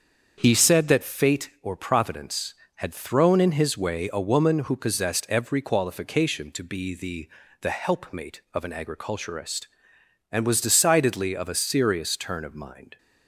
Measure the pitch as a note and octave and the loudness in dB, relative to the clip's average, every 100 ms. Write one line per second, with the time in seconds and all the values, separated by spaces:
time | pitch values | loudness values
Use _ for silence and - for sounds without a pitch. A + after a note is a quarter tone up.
0 | _ _ _ - B2 A2+ - E3 D3+ C#3 | _ _ _ 2 4 6 6 6 6 2
1 | - - C#3 C#3+ - _ G2+ F#2 - B2 | 2 2 2 2 -4 _ -8 -8 0 2
2 | A2 D2+ C#2 - - - _ - F2+ - | 2 -6 -8 -8 -8 -14 _ -10 -8 -8
3 | - B2 E3+ F#3 F#3 D3 D3 - F2+ E2 | 0 4 6 6 4 2 0 0 -4 -2
4 | F#2 G2+ F#2+ C#3 D#3+ D#3 B2 C3 A#2 - | -4 -4 2 2 4 0 -2 -4 -2 -2
5 | F#2 - - A2 A#2+ C#3 - G#2 F2+ - | -2 -4 -2 -4 -2 -6 0 -2 -2 -8
6 | E2+ D3+ D#3+ - D2+ - F2 G2 F#2 F2 | -4 -2 -2 -4 -10 -12 -10 -6 -6 -6
7 | F#2+ E2+ D#2 - _ _ F2 - - F3 | -8 -8 -12 -20 _ _ -6 -4 -2 -4
8 | - F2+ D#2 - _ F2 F2+ D#2+ D#2+ D#2+ | -6 -12 -12 -16 _ -8 -6 -10 -10 -10
9 | - G#2+ - E2 - - - _ _ _ | -8 -8 -8 -10 -8 -10 -10 _ _ _
10 | _ _ _ G#2+ A2+ A2+ A2+ - E3+ E3 | _ _ _ -2 0 0 2 4 6 6
11 | C3 F#2+ F#2+ F#2 F2+ F2 - C#3 A#2+ F2+ | 4 0 -4 -4 -4 -4 0 2 2 0
12 | D#2 - - F2 D2+ D2+ C#2 B1+ - - | -4 -6 -6 -6 -6 -12 -14 -16 -20 -20
13 | _ _ | _ _